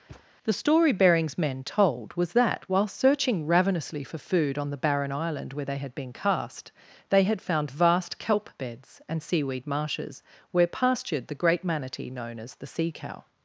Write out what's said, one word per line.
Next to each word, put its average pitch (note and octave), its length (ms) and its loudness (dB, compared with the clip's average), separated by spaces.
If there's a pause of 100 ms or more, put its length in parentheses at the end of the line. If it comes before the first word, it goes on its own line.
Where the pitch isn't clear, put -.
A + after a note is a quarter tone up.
(440)
The A3 100 0
story D#4 360 4
Bering's F3 460 4
men C3+ 260 -2
told C3 520 0
was F3 180 0
that, A#3 340 2
while G3 200 2
searching B3+ 580 2
ravenously E3+ 580 2
for - 140 -8
food D3 400 0
on C#3+ 140 -2
the C#3 60 -4
barren C#3+ 360 0
island C#3+ 400 -4
where C#3 140 -6
they C#3 100 -4
had C3+ 180 -8
been B2+ 200 -8
cast, C#3 580 -4 (380)
they G3 140 6
had G3+ 180 0
found D3+ 280 0
vast E3+ 460 2
kelp - 400 -2
beds A#2+ 500 -10
and D#3+ 140 -2
seaweed C3+ 460 -2
marshes, D3 560 -4 (280)
where F3 160 6
pastured A3+ 600 -2
the D3+ 80 -8
great E3+ 280 2
manatee C#3 460 -4
known A#2 300 -8
as A2+ 160 -12
the C3+ 120 -12
sea E3 240 -2
cow. - 340 -12 (200)